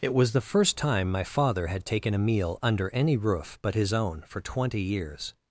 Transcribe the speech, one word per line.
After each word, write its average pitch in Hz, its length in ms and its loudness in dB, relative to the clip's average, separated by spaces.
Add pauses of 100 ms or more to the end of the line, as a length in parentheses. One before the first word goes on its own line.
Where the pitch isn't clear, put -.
It 147 140 -2
was 127 160 4
the 127 100 2
first - 360 2
time 101 340 2
my 95 120 0
father 120 440 0
had 92 180 -4
taken 107 300 0
a - 20 2
meal 101 460 2
under 101 260 2
any 139 280 2
roof 101 440 -2
but 98 140 -2
his 104 180 2
own 92 320 -2
for - 160 -10
twenty 127 400 -2
years. 92 540 -4 (160)